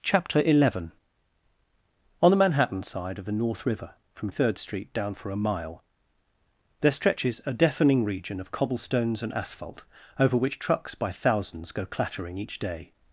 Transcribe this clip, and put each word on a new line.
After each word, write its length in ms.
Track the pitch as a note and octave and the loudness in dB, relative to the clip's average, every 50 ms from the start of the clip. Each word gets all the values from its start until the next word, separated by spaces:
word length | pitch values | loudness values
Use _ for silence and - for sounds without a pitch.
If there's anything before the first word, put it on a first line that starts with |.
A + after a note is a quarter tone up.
| - | 0
CHAPTER 380 | - - F#3 F3 - - D3+ | 2 0 0 0 2 0 2
eleven 520 | D3 E3 D3+ D3 C#3+ B2 - F#2 E2+ E2 _ _ _ _ _ _ _ _ _ _ _ _ _ _ _ _ _ _ _ _ _ _ _ _ _ _ - | 4 6 6 6 6 4 2 -2 -8 -8 _ _ _ _ _ _ _ _ _ _ _ _ _ _ _ _ _ _ _ _ _ _ _ _ _ _ 6
On 80 | F3+ | 6
the 60 | G3 | 6
Manhattan 440 | G3 G3 F#3+ D3+ C#3+ C3 - - F#2+ | 6 4 4 4 2 2 2 0 -6
side 380 | F#2 - - G2 F2 F#2 F#2 F#2+ | -6 -6 -6 -6 -6 -6 -8 -6
of 80 | F#2 | -6
the 80 | G#2 G#2 | -4 -2
North 340 | G#2+ A#2 A#2 A2 - - | 0 0 -2 -2 -2 -2
River, 280 | C#3 A2 - - - - _ _ _ _ | -2 -2 -2 -6 -16 -16 _ _ _ _
from 160 | - A2 G2+ | -8 -8 -6
Third 300 | - - C3+ A2+ G#2 - | -2 0 0 0 0 -2
Street 340 | - - - F#2+ G2 - | -8 -8 -8 -8 -8 -6
down 220 | _ A2+ G2+ G2+ G2 | _ -6 -4 -4 -6
for 160 | - - G2+ | -8 -8 -6
a 80 | G2 G2+ | -4 -2
mile 440 | G#2 G#2+ G2+ E2+ E2 D#2+ E2 E2+ _ _ _ _ _ _ _ _ _ _ _ _ _ _ _ _ _ _ _ _ | 0 0 -2 -2 -6 -10 -12 -14 _ _ _ _ _ _ _ _ _ _ _ _ _ _ _ _ _ _ _ _
there 100 | - D3 | 2 2
stretches 480 | C3+ - - G3+ - - - B2+ A2+ - _ | 2 2 0 0 0 2 -2 -2 -2 -2 _
a 80 | C#3 C3 | -6 2
deafening 500 | A2 E3 D#3 - - D3+ C#3+ C3+ B2+ A2 | 2 2 2 4 4 6 6 6 6 2
region 380 | G#2 G2 F#2 F2+ - G#2 F#2 | 0 -2 -6 -6 -8 -8 -8
of 100 | F#2+ - | -8 -8
cobblestones 680 | - - C#3 B2+ C3 A#2 - - - B2 A#2 A#2 A2+ G#2 | -2 -2 -2 -2 -2 -6 -2 -2 0 0 2 0 -2 -2
and 100 | A#2 A2 | -4 -4
asphalt 520 | - A2+ F#2+ - - - - D#2 - - - _ _ - - - _ - | -4 -6 -6 -6 -10 -10 -12 -14 -14 -16 -20 _ _ -20 -20 -16 _ 2
over 160 | C3+ B2 B2 | 2 4 4
which 220 | A#2+ B2 C3+ - _ | 2 2 0 -2 _
trucks 360 | - - E3 - - - - | 0 0 0 0 -2 -14 -6
by 160 | _ A2+ F#2+ | _ -4 -4
thousands 600 | F2+ - - C3 A2+ G#2+ G2 - - E2 E2 - | -4 0 2 2 2 2 -2 -4 -8 -12 -12 -8
go 140 | - G#2+ F#2+ | -8 -8 -8
clattering 500 | - - - A#2 - - - F2+ F2 F2 | -6 -4 -4 -4 -4 -4 -8 -8 -8 -8
each 220 | G2 G#2+ - - - | -8 -8 -8 -6 -6
day. 320 | - F#2+ E2+ E2 D#2+ _ _ _ _ _ | -4 -6 -4 -8 -10 _ _ _ _ _